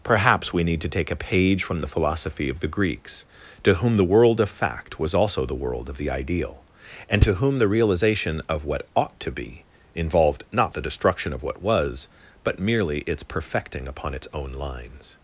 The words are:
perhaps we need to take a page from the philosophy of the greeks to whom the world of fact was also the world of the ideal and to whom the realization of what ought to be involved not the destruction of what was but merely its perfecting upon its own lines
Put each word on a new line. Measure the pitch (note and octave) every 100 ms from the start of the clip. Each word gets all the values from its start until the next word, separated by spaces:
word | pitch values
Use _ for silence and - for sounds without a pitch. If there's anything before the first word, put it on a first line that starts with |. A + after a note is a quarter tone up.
perhaps | - A2 A2+ G#2+ -
we | F2
need | E2+ E2
to | D#2
take | F#2 D#2+
a |
page | - - F#2 F#2 F#2+
from | - E2
the | D2+
philosophy | - D2+ D2+ - - C#2+
of | B1+
the | D#2
greeks | G2+ F#2+ B1 - - - - - -
to | -
whom | F2+ A#2+ A2
the |
world | F2 G#2 A#2+ A2+
of | G#2
fact | - D2+ A#1 - -
was | D#2+
also | F2 G#2+ -
the | C2
world | C2 C2 A#1+ B1
of | C2+
the | D2
ideal | C2 C2+ F2 C#2 - _ _ - - -
and | G#2
to | G#2
whom | F2+ C3+ C3+
the | G#2+
realization | A2 A2 F2 A2 G#2+ - D#2 -
of | D#2
what | D2 C#2+ -
ought | A2+ C#3+ -
to | F#2
be | C2 A#1 - _ _ _
involved | - D#2+ E2+ D#2 C#2+ -
not | A2 G2
the | -
destruction | - - G2 - F2+
of | B1+
what | D2 -
was | F#2+ G#2 C#2+ B1+ - - - _
but | - -
merely | G2 A#2 E2+ D2
its | D#2 D2+
perfecting | - - - - - C#2+ C2
upon | C#2 D2+
its | C2 -
own | D2+ C2+
lines | C2 C#2+ B1 B1 B1 - -